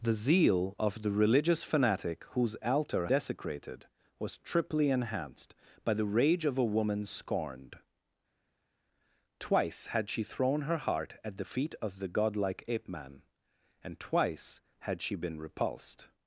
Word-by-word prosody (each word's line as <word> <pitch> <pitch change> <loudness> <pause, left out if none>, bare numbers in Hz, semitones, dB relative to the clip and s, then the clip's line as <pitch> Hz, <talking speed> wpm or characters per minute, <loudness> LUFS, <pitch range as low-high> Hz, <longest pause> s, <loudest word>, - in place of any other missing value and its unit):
The 115 -1 +2
zeal 105 - +4
of 110 0 -1
the 105 - +1
religious 135 +11 +5
fanatic 110 - +1
whose 120 -3 +1
altar 130 - +1
desecrated 75 -3 -2 0.3
was - - -5
triply 155 -4 +1
enhanced 110 - -3 0.3
by 110 - +3
the 105 0 0
rage 145 - +3
of 135 -3 +1
a 125 - +4
woman 105 -1 0
scorned. 65 -9 -3 1.6
Twice - - +1
had 110 -2 0
she 110 - 0
thrown 130 +7 0
her 165 +3 0
heart 150 - -2
at 105 -3 -8
the 100 - -4
feet 135 +10 -3
of 95 -3 -5
the 95 - -3
godlike 100 0 0
ape 115 -1 -3
man 70 -6 -10 0.6
and - - -10
twice - - 0 0.2
had - - -4
she - - -1
been 80 -2 -5
repulsed. 80 0 -5
110 Hz, 145 wpm, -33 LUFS, 95-130 Hz, 1.6 s, religious